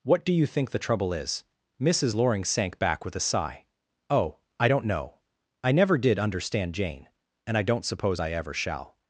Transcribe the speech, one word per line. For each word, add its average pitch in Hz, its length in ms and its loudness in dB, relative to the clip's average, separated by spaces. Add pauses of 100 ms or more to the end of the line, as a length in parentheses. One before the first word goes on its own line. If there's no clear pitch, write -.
What 170 220 2
do 180 80 2
you 160 140 4
think 135 240 -2
the - 80 -2
trouble 95 340 0
is?" 69 300 -6 (340)
Missus 135 380 2
Loring 107 320 2
sank - 340 -2
back 85 240 0
with - 140 -8
a - 100 -4
sigh. 78 380 -4 (440)
"Oh, 104 280 0 (200)
I 120 120 2
don't 123 180 2
know. 85 300 -2 (480)
I 127 80 4
never 185 260 4
did 110 220 2
understand 92 560 -2
Jane, 80 340 -6 (380)
and 113 100 -2
I 107 60 2
don't 117 200 0
suppose 92 380 -2
I 80 120 -2
ever 78 200 -6
shall. - 460 -8 (120)